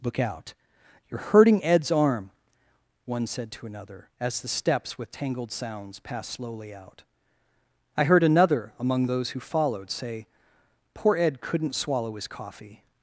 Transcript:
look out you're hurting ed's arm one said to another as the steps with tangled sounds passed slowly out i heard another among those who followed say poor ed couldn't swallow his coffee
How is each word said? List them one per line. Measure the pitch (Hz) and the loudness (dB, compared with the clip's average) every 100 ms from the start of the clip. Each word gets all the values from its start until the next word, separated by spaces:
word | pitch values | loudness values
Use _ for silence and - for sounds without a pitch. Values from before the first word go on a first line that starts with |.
look | 123 - | -4 -2
out | 117 80 - - _ _ _ _ _ | -4 -4 -16 -20 _ _ _ _ _
you're | - | -10
hurting | - 208 220 208 | 6 8 10 6
ed's | 156 175 143 | 4 4 4
arm | 156 147 117 98 _ _ _ _ _ _ _ | 2 2 2 -6 _ _ _ _ _ _ _
one | - 120 113 | -6 -4 -4
said | - 110 | -6 -10
to | - 113 | -12 -12
another | 104 98 95 - _ | -14 -14 -18 -20 _
as | 123 - | -4 -4
the | 123 | -6
steps | - - 135 - - | -2 0 0 -2 -12
with | 117 | -12
tangled | - 139 123 117 | -8 -6 -6 -8
sounds | - 120 107 101 98 | -8 -8 -10 -12 -16
passed | - 117 - | -10 -10 -10
slowly | - 120 113 107 | -10 -10 -10 -12
out | 98 95 - _ _ _ _ _ _ _ _ _ | -16 -18 -20 _ _ _ _ _ _ _ _ _
i | - | -2
heard | 143 180 | 4 6
another | 165 160 180 139 107 - | 6 6 4 2 -4 -4
among | 123 127 127 | -2 0 0
those | 127 123 | 0 -4
who | 131 | -8
followed | - 160 151 104 95 | -4 0 0 -2 -8
say | - 120 113 107 _ _ _ _ _ _ | -10 -8 -10 -14 _ _ _ _ _ _
poor | - 214 170 | 0 2 4
ed | 170 131 | 0 0
couldn't | - 165 156 | -4 -2 -2
swallow | - - 131 113 | -4 -2 -2 -2
his | 107 - | -8 -12
coffee | - 104 - 104 104 _ _ | -12 -14 -14 -20 -20 _ _